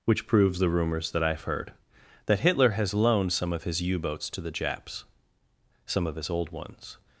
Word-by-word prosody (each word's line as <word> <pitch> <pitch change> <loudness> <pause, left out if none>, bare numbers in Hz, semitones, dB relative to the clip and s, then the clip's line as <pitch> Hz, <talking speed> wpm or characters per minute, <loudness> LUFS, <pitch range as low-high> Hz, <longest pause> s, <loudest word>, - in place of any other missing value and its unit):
"Which 115 0 +2
proves 100 -6 +4
the 90 -1 +2
rumors 80 -1 -1
that 85 - 0
I've 80 0 -1
heard: - - -5 0.5
that 105 - +3
Hitler 135 -9 +5
has 105 -1 -2
loaned 105 -4 +3
some 85 0 0
of 85 -1 -6
his 85 0 -1
U 90 0 -1
boats 75 -2 -4
to - - -6
the - - -6
Japs, - - -5 0.8
some 90 -4 -1
of 80 - -5
his 80 +2 -5
old 85 -2 -2
ones." - - -12
90 Hz, 200 wpm, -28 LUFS, 80-105 Hz, 0.8 s, Hitler